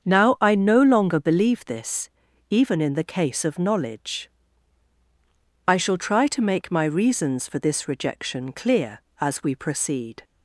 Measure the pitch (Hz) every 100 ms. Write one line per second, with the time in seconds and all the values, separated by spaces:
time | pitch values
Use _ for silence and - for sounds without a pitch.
0 | 180 190 220 - 208 208 196 226 277 240
1 | 190 165 165 170 226 240 - 113 - -
2 | - _ _ _ _ 214 262 170 151 143
3 | 156 - 151 - 165 147 180 214 123 110
4 | - - - _ _ _ _ _ _ _
5 | _ _ _ _ _ _ - 185 - 185
6 | - 214 285 - 208 190 - 170 156 156
7 | 240 240 151 131 - 143 156 147 - 139
8 | 139 - - 131 131 - 233 247 117 107
9 | _ _ 147 135 151 131 - 139 - 135
10 | 113 110 _ _